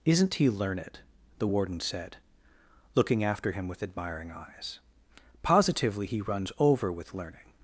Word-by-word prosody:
"Isn't 175 +4 +5
he 145 -5 +5
learned?" 95 -4 -4 0.4
the 110 - +1
Warden 95 -4 0
said, - - -4 0.8
looking 110 - +4
after 105 -2 0
him 95 -1 -6
with 90 +3 -8
admiring 85 -4 -7
eyes. 80 0 -11 0.6
"Positively 125 - +4
he 105 +2 -3
runs 100 -2 -3
over 135 -10 +4
with 85 +2 -10
learning!" 90 -4 -11
100 Hz, 140 wpm, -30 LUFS, 90-115 Hz, 0.8 s, Isn't